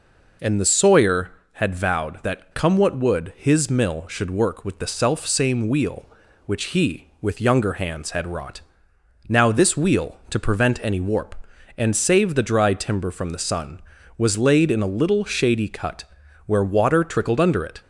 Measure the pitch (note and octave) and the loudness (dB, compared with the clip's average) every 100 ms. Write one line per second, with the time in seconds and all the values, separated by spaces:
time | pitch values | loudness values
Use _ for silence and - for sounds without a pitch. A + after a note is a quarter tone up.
0 | _ _ _ _ A2 G#2 F#2 - G3+ F#3 | _ _ _ _ -2 0 0 4 6 6
1 | G2+ F2+ F#2 - _ - G#2 F2+ F#2 E2+ | 6 2 -4 -16 _ -4 -4 -2 -2 -2
2 | D#2 E2+ G2+ F#2+ - - D#3+ F#3+ G3 C3 | -4 -8 -8 -8 -10 -2 2 4 2 2
3 | B2 F2 E2+ - C3+ D3+ C3+ B2+ G#2+ D#2+ | 0 0 -4 -4 2 2 2 0 0 -2
4 | F2 - F#2 F#2+ A2 - G2 - - - | -10 -8 -4 -2 -2 -2 -12 -8 -10 -2
5 | A#2+ D#3 - - C3 B2 A2 D3 G#2+ E2 | -2 -2 -4 -2 0 0 0 0 0 -4
6 | - - _ _ - G2+ - F3+ C#3 - | -18 -20 _ _ -6 -6 -2 0 0 -2
7 | - _ G#2 - A#2 B2+ G2+ F2+ F2 D#2+ | -16 _ -6 0 2 2 0 -4 -6 -6
8 | D#2+ F2 F2 E2+ C2+ - - _ _ _ | -6 -6 -6 -8 -10 -16 -20 _ _ _
9 | _ _ - A#2 A#2 A2 - - F3+ A2 | _ _ 0 4 4 4 2 2 2 0
10 | D2+ - - A2 - G2+ B2 A#2+ A2 F#2+ | -2 -12 -6 -2 0 2 2 0 -2 -2
11 | F#2 G#2 - - - - - - A2+ G#2+ | 0 -2 -4 -14 -14 -20 -20 -4 -2 0
12 | - F#3 G#3 C3+ G#2+ A2 G#2 F#2+ - G#2 | 2 2 2 0 0 2 2 0 -2 -4
13 | F#2 - F2+ E2 - F2+ C#2+ F2 - - | -4 -6 -8 -6 -6 -6 -6 -16 -20 -20
14 | - - A2+ G2+ C3 D3 D#3+ A2+ G2 G2+ | -20 -2 0 2 4 4 4 0 0 0
15 | E3+ G#3 G3+ - B2+ A#2 G#2 - E2 - | 0 0 -2 -2 0 0 -2 -6 -10 -10
16 | - - - - - G#2 G2 G#2 A#2 D#3+ | -20 -20 -20 -20 -2 0 2 2 4 2
17 | E3 - A2 B2 F3+ A2 D#2 - | 0 -2 0 0 2 0 -4 -14